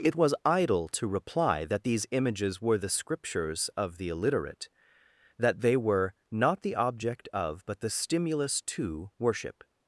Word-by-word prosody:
It 160 0 +4
was 160 -4 +5
idle 160 - +3
to - - -3
reply 100 - 0
that 100 +8 -2
these 115 -3 0
images 105 -8 0
were 115 -1 +3
the 100 -1 -5
Scriptures 80 0 -1
of 90 -4 -3
the 95 -1 -7
illiterate, 85 -1 -2 0.7
that - - +3
they 120 +2 +5
were 100 -6 +2 0.2
not 125 - +3
the 200 - -3
object 120 0 -1
of, 80 +5 -4
but 105 - -7
the 110 - -2
stimulus 155 +1 +1
to, 80 +5 -5
worship. 115 -2 -2
110 Hz, 160 wpm, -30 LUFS, 95-130 Hz, 0.7 s, was